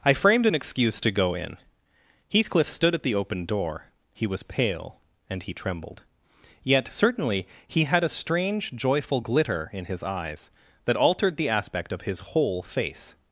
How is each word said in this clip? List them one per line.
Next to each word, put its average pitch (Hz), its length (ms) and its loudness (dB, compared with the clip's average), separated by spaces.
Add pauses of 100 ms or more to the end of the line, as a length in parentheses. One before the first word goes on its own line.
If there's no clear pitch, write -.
I 139 120 6
framed 226 320 4
an 202 80 4
excuse 123 480 0
to 113 80 4
go 95 240 2
in. 87 240 -8 (720)
Heathcliff 208 380 2
stood 170 240 2
at 156 80 -4
the 123 120 0
open 95 300 -2
door; 85 480 -4 (220)
he 117 120 -2
was 95 160 -2
pale, 85 580 -2 (280)
and 95 140 -6
he - 100 -10
trembled: 85 520 -8 (600)
yet, 131 260 2
certainly, 165 560 2 (220)
he 160 160 0
had 170 180 2
a 160 160 -2
strange 190 540 -2
joyful 131 480 0
glitter 113 540 0
in 92 140 -6
his 90 180 -4
eyes, 85 480 -6 (340)
that 120 100 2
altered 165 400 2
the 147 140 -2
aspect 104 420 -2
of 92 100 -6
his 95 180 -4
whole 104 420 0
face. - 540 -6 (160)